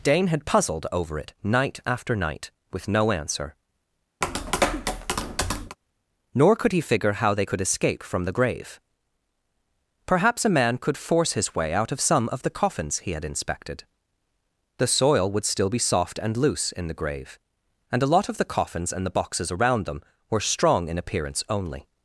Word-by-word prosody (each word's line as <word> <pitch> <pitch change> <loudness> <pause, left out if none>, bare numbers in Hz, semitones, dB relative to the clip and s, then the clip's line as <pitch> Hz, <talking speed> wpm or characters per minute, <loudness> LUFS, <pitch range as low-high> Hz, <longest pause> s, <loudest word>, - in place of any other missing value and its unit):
Dane 165 +6 +4
had 160 -4 -1
puzzled 80 +1 +2
over 80 -3 -3
it - - -13
night 125 +7 +1
after 125 0 -1
night, 80 - -4 0.2
with - - -8
no 110 +2 +3
answer. 105 - -3 2.8
Nor 155 - +8
could 240 0 +1
he 175 -3 +2
figure 105 -7 +1
how 105 0 +2
they 100 -2 -1
could - - -4
escape - - +1
from 90 - -4
the 95 - -3
grave. 125 -1 -1 1.3
Perhaps 230 +6 +3
a 230 -6 +3
man 120 -2 +4
could 150 +3 -2
force 165 -1 +2
his 110 -4 -1
way 80 -2 -1
out 110 +5 0
of 145 -1 -4
some 115 - +4
of 130 - -7
the 165 - 0
coffins 170 - -1
he - - -7
had - - -6
inspected. 75 -2 -6 0.9
The - - +2
soil 95 +2 +4
would 105 +1 -2
still 95 - +2
be 120 - -1
soft 90 -6 +1
and 110 +1 -3
loose 135 +2 +1
in 90 -2 -7
the 80 - -7
grave 70 -5 -7 0.5
and 125 - +2
a 135 - +3
lot 180 - +4
of 235 - -5
the 200 - +1
coffins 85 - -3
and 95 +1 -5
the 95 - -3
boxes - - -2
around 120 +2 +2
them 70 0 -8 0.3
were - - +1
strong 85 -1 +3
in 85 +1 -5
appearance 75 -5 -3
only. 85 -9 -5
110 Hz, 175 wpm, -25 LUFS, 85-140 Hz, 2.8 s, Nor